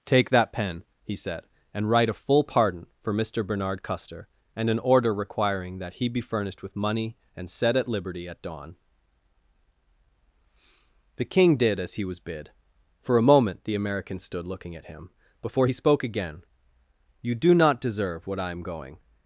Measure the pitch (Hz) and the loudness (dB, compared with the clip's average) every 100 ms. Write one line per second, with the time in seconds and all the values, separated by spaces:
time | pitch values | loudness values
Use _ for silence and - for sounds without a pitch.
0 | - 131 123 123 107 - 101 85 - _ | 4 2 6 2 2 -2 -6 -6 -14 _
1 | - 101 98 82 _ _ _ 104 107 117 | -10 -8 -8 -10 _ _ _ -6 2 2
2 | 117 104 - 143 147 127 107 87 90 _ | 2 -2 2 2 4 2 2 0 -16 _
3 | - 104 110 - 101 101 95 98 - 90 | -4 -2 -2 -4 -4 -2 -2 -6 -6 -8
4 | - 85 - _ _ - 113 110 127 127 | -8 -16 -18 _ _ -4 -2 0 4 4
5 | 117 101 101 - 101 98 90 92 90 - | 4 -2 -6 -2 -2 -2 -6 -10 -12 -6
6 | 120 120 - 107 101 - 98 101 104 110 | -4 -4 -6 -6 -6 -8 -12 -4 -2 -2
7 | 110 - _ - 92 - 117 127 123 107 | -6 -10 _ -14 -12 -2 0 0 -2 -6
8 | 92 87 87 82 90 76 73 - _ _ | -6 -10 -12 -12 -12 -12 -14 -18 _ _
9 | _ _ _ _ _ _ _ _ _ _ | _ _ _ _ _ _ _ _ _ _
10 | _ _ _ _ _ _ _ _ _ _ | _ _ _ _ _ _ _ _ _ _
11 | _ - 127 190 180 135 117 95 90 - | _ -8 0 4 6 6 2 2 -4 -6
12 | 92 90 - 80 73 _ _ _ _ _ | -6 -6 -10 -12 -12 _ _ _ _ _
13 | - 120 120 143 110 - - 104 101 101 | 0 4 8 8 6 -2 -4 -2 -2 -4
14 | - 95 - 87 87 80 87 80 - 78 | -6 -10 -8 -8 -8 -10 -10 -14 -14 -16
15 | 80 _ _ _ 113 - 131 123 151 147 | -18 _ _ _ -4 0 2 2 2 2
16 | 123 104 85 80 _ _ _ _ _ _ | 0 -4 -6 -10 _ _ _ _ _ _
17 | _ _ 120 117 170 175 156 127 127 104 | _ _ -6 2 6 6 6 2 -2 -2
18 | 98 82 95 98 90 87 87 82 65 76 | -4 -4 -6 -6 -4 -6 -8 -10 -12 -18
19 | _ _ | _ _